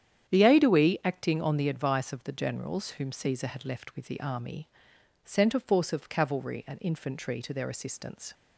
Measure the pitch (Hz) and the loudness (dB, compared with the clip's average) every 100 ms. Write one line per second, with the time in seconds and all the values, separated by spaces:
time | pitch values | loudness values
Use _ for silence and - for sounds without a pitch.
0 | _ _ _ 185 214 302 285 165 156 196 | _ _ _ 6 8 8 8 6 6 4
1 | 185 - - 156 160 151 143 127 143 135 | -4 -2 -2 0 0 0 0 0 0 0
2 | - 123 - 135 135 123 123 175 - - | -2 -8 -10 -4 -4 -4 -6 -6 -8 -8
3 | 135 - 143 131 127 127 135 127 - - | -8 -4 -4 -4 -6 -8 -10 -10 -10 -16
4 | - - 143 123 120 147 156 _ _ _ | -10 -8 -6 -6 -8 -12 -14 _ _ _
5 | _ _ - - 214 247 - 190 165 151 | _ _ -6 2 2 2 2 2 2 -6
6 | - - 147 139 127 120 - 143 185 160 | -4 -2 0 -2 -6 -10 -10 -6 -4 -4
7 | 139 135 - 120 - 135 127 117 - - | -6 -8 -6 -8 -6 -6 -6 -8 -10 -10
8 | - - - - _ | -12 -12 -16 -20 _